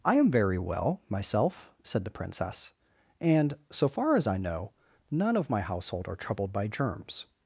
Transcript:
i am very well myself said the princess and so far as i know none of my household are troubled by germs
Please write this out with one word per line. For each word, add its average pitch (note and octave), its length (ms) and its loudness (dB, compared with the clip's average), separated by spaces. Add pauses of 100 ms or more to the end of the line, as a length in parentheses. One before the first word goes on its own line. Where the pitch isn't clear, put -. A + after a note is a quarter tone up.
i G#3+ 120 2
am C#4 160 6
very G2 260 4
well F2+ 520 -2
myself G#2+ 600 -2 (120)
said G2 220 -4
the - 60 -8
princess - 640 -8 (460)
and D#3 340 4 (160)
so - 180 2
far D4+ 280 2
as D3+ 120 4
i F#2+ 100 2
know F2+ 340 -4 (380)
none G3+ 260 2
of F#3+ 140 0
my A2 120 2
household F2+ 460 -4
are F#2 80 -6
troubled G2 360 -4
by G2+ 160 -2
germs G#2+ 580 -6 (200)